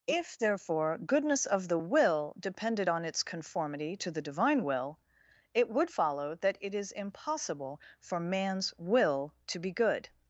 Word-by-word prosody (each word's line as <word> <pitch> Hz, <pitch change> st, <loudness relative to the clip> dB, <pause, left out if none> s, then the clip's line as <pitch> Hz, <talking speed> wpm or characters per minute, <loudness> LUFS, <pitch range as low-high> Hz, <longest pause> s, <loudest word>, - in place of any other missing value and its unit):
If 345 Hz, -8 st, 0 dB
therefore 165 Hz, -7 st, +1 dB
goodness 285 Hz, -1 st, +3 dB
of 195 Hz, -2 st, +1 dB
the 170 Hz, -1 st, +2 dB
will 165 Hz, -, +3 dB
depended 195 Hz, 0 st, -1 dB
on 165 Hz, 0 st, +2 dB
its 160 Hz, -, 0 dB
conformity 155 Hz, -1 st, -5 dB
to 180 Hz, -3 st, -4 dB
the 155 Hz, -1 st, -4 dB
Divine 240 Hz, -, +2 dB
will, 135 Hz, +2 st, -2 dB, 0.5 s
it 485 Hz, -1 st, +5 dB
would 325 Hz, +4 st, +2 dB
follow 150 Hz, -, -1 dB
that 195 Hz, +3 st, +1 dB
it 200 Hz, +1 st, -6 dB
is 200 Hz, -1 st, -3 dB
impossible 200 Hz, -, -5 dB, 0.2 s
for 175 Hz, -2 st, -4 dB
man's 190 Hz, +2 st, -1 dB
will 150 Hz, -, +3 dB
to -, -, -3 dB
be 185 Hz, +2 st, -4 dB
good. 220 Hz, -, +1 dB
185 Hz, 155 wpm, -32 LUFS, 155-215 Hz, 0.5 s, it